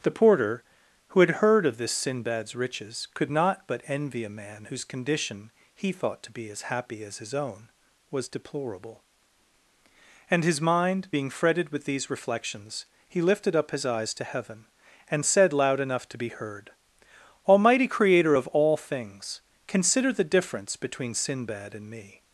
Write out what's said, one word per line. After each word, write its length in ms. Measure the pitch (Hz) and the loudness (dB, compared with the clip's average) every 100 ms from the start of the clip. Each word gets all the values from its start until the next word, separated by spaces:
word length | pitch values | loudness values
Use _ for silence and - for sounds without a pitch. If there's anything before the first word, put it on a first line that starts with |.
The 80 | - | -2
porter, 520 | - 220 180 104 120 _ _ _ _ _ | 6 6 6 2 -2 _ _ _ _ _
who 100 | 190 | 6
had 120 | 170 | 6
heard 340 | 160 214 220 | 6 4 6
of 120 | 160 117 | 2 -2
this 140 | 117 | -6
Sinbad's 640 | - 143 127 117 113 110 | -4 -4 -4 -4 -4 -6
riches, 520 | 123 123 - 107 117 - | -6 -6 -6 -12 -12 -12
could 180 | - 135 | -6 -2
not 340 | 151 180 190 - | 2 0 -2 -6
but 160 | 120 - | -8 -4
envy 380 | 139 147 120 | -6 -4 -6
a 60 | 107 | -8
man 360 | 107 101 107 107 | -10 -14 -16 -12
whose 140 | 127 | -10
condition 680 | - 131 127 151 - 101 107 _ _ _ | -8 -8 -4 -2 -4 -8 -14 _ _ _
he 160 | 196 | -6
thought 300 | 180 113 98 | -2 -4 -4
to 100 | - | -14
be 160 | 120 110 | -12 -12
as 140 | 104 | -12
happy 420 | - 123 - 110 | -6 -6 -6 -12
as 140 | 104 - | -12 -14
his 160 | 110 | -8
own 340 | 135 139 101 117 _ _ _ _ | -6 -6 -10 -20 _ _ _ _
was 200 | 139 123 | -8 -6
deplorable: 720 | 135 - 147 131 95 113 110 _ _ _ _ _ _ _ _ _ _ _ - _ | -12 -10 -10 -8 -10 -14 -18 _ _ _ _ _ _ _ _ _ _ _ -20 _
and 120 | 175 | 2
his 200 | 165 143 | 2 2
mind 500 | 165 170 180 190 185 | 2 2 2 -2 -4
being 220 | 147 135 | -4 -4
fretted 400 | - 165 165 156 | 0 0 2 -2
with 140 | 143 | -6
these 260 | - 135 - | -4 -6 -6
reflections, 760 | 135 - 117 - 107 104 - - _ _ | -8 -4 -6 -6 -12 -14 -14 -16 _ _
he 140 | 180 | -2
lifted 320 | 170 202 208 | 0 2 2
up 160 | 160 - | 0 -2
his 160 | 143 135 | -4 -4
eyes 260 | 113 110 | -4 -6
to 100 | - | -8
heaven, 440 | 127 131 113 110 110 _ _ - _ | -6 -8 -8 -18 -20 _ _ -20 _
and 160 | 151 | -2
said 260 | 143 202 185 | 2 6 6
loud 300 | 143 139 135 | 6 2 2
enough 260 | 135 127 - | -2 -4 -6
to 100 | 120 | -8
be 100 | 120 | -8
heard, 440 | - 107 104 104 _ _ _ _ - - _ - | -6 -12 -12 -20 _ _ _ _ -20 -20 _ 6
"Almighty 400 | 196 220 254 254 | 8 8 6 2
creator 480 | - 202 175 160 | 4 6 6 6
of 160 | 139 123 | 4 4
all 260 | 151 151 | 2 4
things, 640 | 156 - 135 107 98 - - _ _ | 2 -2 -8 -8 -14 -14 -14 _ _
consider 460 | - 190 175 262 262 | -2 0 2 2 0
the 140 | 226 | 0
difference 500 | 165 185 - 110 101 | 2 2 0 -10 -10
between 400 | - 127 - 123 | -8 -8 -6 -6
Sinbad 580 | 113 - 131 113 104 101 | -4 -4 -6 -6 -10 -10
and 160 | 107 104 | -14 -16
me! 320 | 113 101 - _ | -16 -18 -20 _